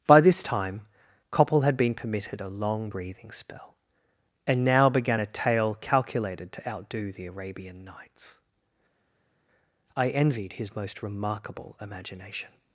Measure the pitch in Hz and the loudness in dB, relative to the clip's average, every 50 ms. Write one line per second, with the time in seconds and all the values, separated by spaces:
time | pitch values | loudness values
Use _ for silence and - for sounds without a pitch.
0 | _ - 147 156 156 185 175 - - - 123 104 95 95 95 110 107 _ _ _ | _ 10 10 10 10 8 4 4 -2 -4 -2 -2 -4 -4 -6 -10 -12 _ _ _
1 | _ _ _ _ _ _ - - 147 - 156 151 135 143 139 123 123 120 113 - | _ _ _ _ _ _ 4 4 4 6 4 4 4 2 2 2 0 0 0 -4
2 | - 117 107 104 - - - 101 98 95 98 101 104 104 110 110 110 107 98 95 | -4 -4 -4 -4 -4 -6 -10 -10 -8 -8 -6 -4 -2 -2 -2 -2 -4 -6 -6 -8
3 | 90 92 95 - - 107 - - - - - - - - _ _ _ _ _ _ | -8 -8 -12 -14 -16 -12 -12 -12 -12 -12 -16 -18 -18 -20 _ _ _ _ _ _
4 | _ _ _ _ _ _ _ _ _ - 135 123 123 127 127 131 139 135 127 135 | _ _ _ _ _ _ _ _ _ 0 2 2 4 6 6 8 6 6 6 4
5 | 117 127 117 110 107 104 - - - 127 117 113 110 110 104 - - - 143 135 | 2 2 0 0 0 -4 -6 -2 0 2 2 4 2 0 -2 -4 -2 2 2 2
6 | 127 - - 123 107 98 92 - 90 92 - - - 120 110 87 101 _ - 110 | 2 0 -4 -4 -4 -4 -6 -10 -12 -14 -14 -10 -10 -8 -10 -10 -10 _ -8 -8
7 | 104 98 95 - 92 87 92 98 95 95 95 - 95 92 90 92 95 95 - - | -6 -8 -8 -10 -12 -12 -10 -10 -12 -10 -12 -12 -14 -14 -16 -16 -18 -18 -18 -20
8 | - _ _ - - - - _ _ _ _ _ _ _ _ _ _ _ _ _ | -20 _ _ -18 -18 -18 -18 _ _ _ _ _ _ _ _ _ _ _ _ _
9 | _ _ _ _ _ _ _ _ _ _ _ _ _ _ _ _ _ _ _ 135 | _ _ _ _ _ _ _ _ _ _ _ _ _ _ _ _ _ _ _ -2
10 | 127 127 - 139 147 156 127 113 98 92 - - 110 98 - 107 101 98 - - | -2 0 2 2 2 2 2 0 -6 -8 -8 -8 -8 -6 -6 -8 -8 -8 -8 -8
11 | - 101 101 101 104 104 104 101 - - - 95 - - - _ 107 101 101 92 | -8 -8 -6 -4 -2 -4 -4 -4 -8 -14 -14 -14 -14 -14 -14 _ -14 -12 -12 -12
12 | 92 - 98 92 98 104 101 - - - _ _ _ _ | -12 -12 -14 -14 -14 -12 -12 -12 -12 -14 _ _ _ _